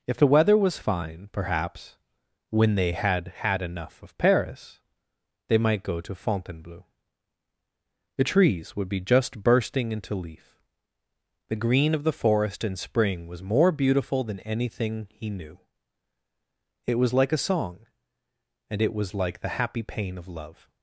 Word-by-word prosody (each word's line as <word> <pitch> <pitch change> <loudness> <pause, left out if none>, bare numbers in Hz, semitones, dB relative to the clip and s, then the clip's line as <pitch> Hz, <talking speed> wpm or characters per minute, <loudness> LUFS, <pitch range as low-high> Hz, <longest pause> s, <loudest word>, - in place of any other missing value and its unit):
If 125 -1 -2
the 145 - +7
weather 155 +10 +7
was 190 -5 +1
fine 85 -1 -4
perhaps, 85 -4 -4 0.5
when 110 -1 +4
they 90 -3 +1
had 90 0 0
had 95 +1 -2
enough 85 -2 -8
of - - -20
Paris, - - +1 0.7
they 110 - +6
might 110 -3 +1
go 85 - -4
to 95 +3 -9
Fontainebleau. 90 -3 -6 1.3
The 135 - +4
trees 135 - +2
would 100 -2 -3
be 95 -1 -3
just 115 +1 +2
bursting 120 0 +3
into 110 -1 -5
leaf. 85 -4 -11 0.9
The 110 - -2
green 130 +8 +3
of 150 -1 -5
the 160 - +2
forest 105 -4 +1
in 95 -4 -3
spring 95 -5 -1
was 90 +1 -12
more 135 - +4
beautiful 135 -3 +1
than 105 -5 -7
anything 110 -1 -4
he 110 0 -9
knew; 90 -4 -10 1.3
it 120 - 0
was 125 0 +2
like 130 +3 +3
a 155 - +1
song, 110 - -2 0.8
and 105 0 -4
it 110 +1 +2
was 105 -2 -4
like 90 -2 -3
the - - -4
happy 120 -2 -2
pain 95 -4 -6
of 90 +1 -12
love. 80 -2 -13
105 Hz, 155 wpm, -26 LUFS, 90-125 Hz, 1.3 s, the